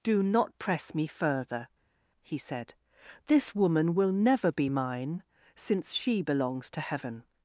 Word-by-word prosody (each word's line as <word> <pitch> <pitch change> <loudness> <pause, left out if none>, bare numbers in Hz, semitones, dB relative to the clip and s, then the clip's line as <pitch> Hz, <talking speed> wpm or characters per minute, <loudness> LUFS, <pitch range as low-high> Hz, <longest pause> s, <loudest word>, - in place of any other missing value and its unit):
"Do 215 -3 +3
not 225 +5 +2
press 180 -5 -3
me 155 0 +1
further," 130 -6 -3 0.5
he - - -6
said; - - -9 0.5
"this 295 -7 +4
woman 170 -4 +3
will 195 0 +4
never 210 -1 +4
be 145 -3 0
mine, 135 +5 -3 0.3
since 190 -6 -2
she 230 -7 +1
belongs 130 -5 -2
to 160 - -5
Heaven." 130 -6 -6
160 Hz, 145 wpm, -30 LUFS, 135-195 Hz, 0.5 s, this